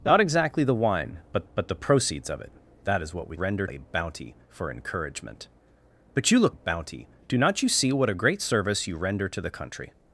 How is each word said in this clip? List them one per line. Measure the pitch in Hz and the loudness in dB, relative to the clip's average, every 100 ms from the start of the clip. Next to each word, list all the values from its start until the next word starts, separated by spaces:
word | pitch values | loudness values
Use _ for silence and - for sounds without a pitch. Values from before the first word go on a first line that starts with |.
Not | - 196 | 6 4
exactly | 190 165 160 - | 6 2 0 2
the | 135 | 2
wine, | 117 113 92 69 85 - | 4 2 2 -2 -8 -4
but | 101 - | -4 -2
but | - - | -6 -4
the | |
proceeds | 92 - 139 - 73 - | -6 2 2 2 -6 -8
of | 67 | -10
it; | - - - - | -12 -20 -20 -8
That | - 98 | -2 -2
is | 78 | -2
what | 85 82 | -8 -10
we | 82 | -4
render | 92 101 98 | -2 -2 -4
a | 69 | -6
bounty | 69 87 85 - 60 - - | -6 -4 -4 -8 -14 -16 -20
for | - 82 | -8 -8
encouragement. | 62 - 90 76 67 55 57 - _ _ _ _ _ _ | -6 -6 -6 -6 -8 -14 -16 -20 _ _ _ _ _ _
But | - - | -2 4
you | 247 | 6
look | 190 | 4
bounty! | - - 85 80 62 - - - | 2 -4 -4 -6 -12 -16 -20 -2
Do | 123 | 4
not | 147 196 | 4 4
you | 254 | 0
see | - 127 | 2 2
what | 135 120 | 2 2
a | |
great | 90 120 196 | 2 0 0
service | - 110 98 101 - | 0 2 2 -2 -4
you | 82 | -4
render | 92 101 98 | -2 0 -2
to | - | -4
the | 85 | -8
country? | - 69 - 62 _ _ | -8 -12 -12 -14 _ _